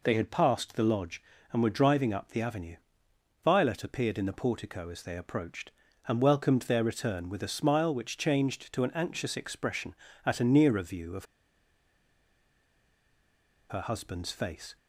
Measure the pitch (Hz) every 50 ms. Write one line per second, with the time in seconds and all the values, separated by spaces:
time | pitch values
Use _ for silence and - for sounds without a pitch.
0 | _ 127 113 110 107 - - - 170 139 117 - - - - - 110 110 110 101
1 | 90 85 - - _ _ - - _ _ - 117 117 110 101 - 139 139 147 139
2 | 135 113 101 98 - _ - 113 113 120 110 104 85 80 82 - _ _ _ _
3 | _ _ _ _ _ _ _ _ _ 156 180 202 175 120 101 - - - - -
4 | 123 110 95 107 98 95 95 - - 123 110 - - - - 92 85 85 87 -
5 | - 92 87 87 87 - - 113 85 76 - - - - _ _ _ _ _ _
6 | _ - 120 120 131 139 147 139 - 147 135 120 - - 123 117 113 113 - -
7 | - 120 98 87 87 90 101 92 101 98 - - 151 147 143 156 160 170 147 120
8 | 110 - - - - 156 143 139 139 135 127 - - - - 127 127 127 - 165
9 | 165 175 - - - 123 - - - - - - - 120 - - - 87 - _
10 | - - - - _ 131 120 - 123 120 135 147 151 147 110 98 90 - 101 87
11 | 82 85 90 98 - _ _ _ _ _ _ _ _ _ _ _ _ _ _ _
12 | _ _ _ _ _ _ _ _ _ _ _ _ _ _ _ _ _ _ _ _
13 | _ _ _ _ _ _ _ _ _ _ _ _ _ _ - 98 - - 113 95
14 | - - 92 90 87 - - - 120 92 76 - - - - _ _